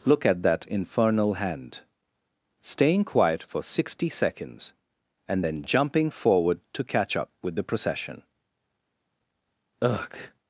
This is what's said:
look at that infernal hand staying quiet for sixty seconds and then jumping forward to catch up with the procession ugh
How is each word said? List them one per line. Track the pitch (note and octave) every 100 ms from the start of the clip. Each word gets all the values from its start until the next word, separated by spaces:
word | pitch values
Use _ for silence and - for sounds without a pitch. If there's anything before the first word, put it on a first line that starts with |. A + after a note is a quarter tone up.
look | C3 D3
at | A2 F2+
that | F2+ E2 -
infernal | G#2 F2+ - A2 A2 G#2
hand | G2 G2 D2 B1 - _ _ _ _ _ _ _ _
staying | - - C#3+ C3
quiet | G2+ A#2+ F2 D#2+
for | - -
sixty | - - - - E3+
seconds | - F2+ - C#2 A1+ - _ _ _ _ _ -
and | F#2+
then | E2+ D#2
jumping | C#2+ B2+ C#3+ D#3+ D#3
forward | - A#2 F#2 E2+ E2+ _
to | -
catch | B2+ A#2 G2 E2
up | B1 _
with | F#2 E2+
the |
procession | F#2 A2+ - D2 - B1+ _ _ _ _ _ _ _ _ _ _ _ _ _ _ _ _
ugh | A#2+ A2 - - - _